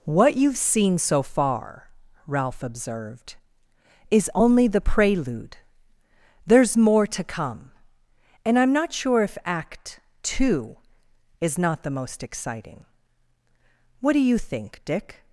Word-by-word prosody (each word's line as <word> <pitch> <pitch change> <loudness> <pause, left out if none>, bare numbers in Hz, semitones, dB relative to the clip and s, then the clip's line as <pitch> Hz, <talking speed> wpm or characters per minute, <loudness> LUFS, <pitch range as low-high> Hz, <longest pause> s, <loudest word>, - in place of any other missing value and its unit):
"'What 195 - +4
you've 270 0 +2
seen 200 -7 +3
so 145 -3 +2
far,' 135 -4 -4 0.4
Ralph 135 -3 -4
observed, 115 -2 -10 0.7
'is 215 0 +3
only 245 +2 +5
the 205 -3 0
prelude. 180 - -1 0.9
There's 230 -1 +6
more 215 -2 +5
to 185 -2 -6
come, 150 -9 -8 0.7
and 230 +2 +3
I'm 255 +1 +5
not 310 +3 0
sure 245 -4 +1
if 200 - -5
Act 175 -2 -8 0.2
two. 190 - -1 0.6
is 170 -1 -2
not 170 -3 -1
the 150 - -6
most 130 -1 -8
exciting. 115 -2 -11 1.1
What 295 +3 +2
do 295 - +3
you 250 -3 +3
think, 125 - -10
Dick? - - -7
180 Hz, 125 wpm, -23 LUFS, -, 1.1 s, There's